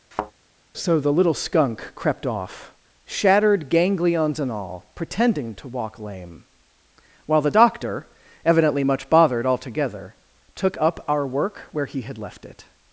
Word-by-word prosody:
So 165 -5 +1
the 145 0 +1
little 170 +2 +4
skunk 145 - -1
crept - - -3
off, - - -7 0.3
shattered 200 -5 +3
ganglions 170 -3 +2
and 135 -5 -3
all, 90 -4 -10
pretending 165 - -1
to 130 - -15
walk 120 -4 -7
lame; 95 -6 -13 0.8
while 155 0 +3
the 150 0 0
Doctor, 235 +6 +3 0.4
evidently 160 -4 +4
much 135 0 -1
bothered 150 -7 +5
altogether, 130 -2 -3 0.4
took 190 -1 -1
up 160 +2 0
our 145 -1 0
work 145 +11 -4
where 145 -2 -3
he 135 0 -7
had 125 0 -11
left 105 -3 -12
it. - - -18
150 Hz, 140 wpm, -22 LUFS, 125-170 Hz, 0.8 s, bothered